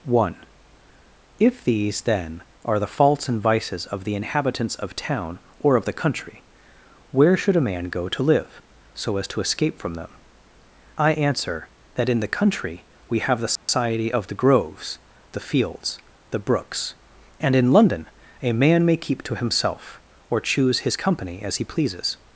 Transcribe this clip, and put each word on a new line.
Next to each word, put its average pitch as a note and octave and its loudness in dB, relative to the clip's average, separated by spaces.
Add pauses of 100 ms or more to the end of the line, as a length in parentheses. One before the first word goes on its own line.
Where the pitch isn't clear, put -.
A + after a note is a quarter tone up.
One A#2 2 (1000)
If A#3+ 2
these, G#2 0
then, E2+ -2 (240)
are G#2+ 0
the G2+ -2
faults C#3+ 2
and A#2 -2
vices A2 0
of G2 -6
the G#2 -2
inhabitants A#2+ -2
of - -10
town F#2 -6 (220)
or C#3+ 4
of A2+ 2
the G2+ -2
country, - -4 (680)
where D#3 6
should F#3 0
a E3+ 4
man F#2 -2
go F2+ -4
to - -4
live, C3 0 (320)
so G#2 -4
as G2 -4
to - -6
escape - -2
from E2+ -6
them? E2 -10 (880)
I D3+ 4
answer, C#3+ -2 (260)
that B2 0
in A#2 2
the G#2+ -2
country G2 -2 (240)
we A#2 0
have B2 0
the A2+ -2
society A2+ -2
of A2 0
the G#2+ -8
groves, G2+ 2 (360)
the - -4
fields, - -2 (320)
the A2+ -4
brooks, - -4 (440)
and C3+ 2
in B2+ 4
London D3 4 (340)
a B2 0
man D#3+ 4
may E3 4
keep - -4
to - -6
himself, - -4 (300)
or A2+ 0
choose B2+ 0
his - -2
company G2 -4
as G2 -6
he A#2+ -4
pleases. G#2+ -4 (180)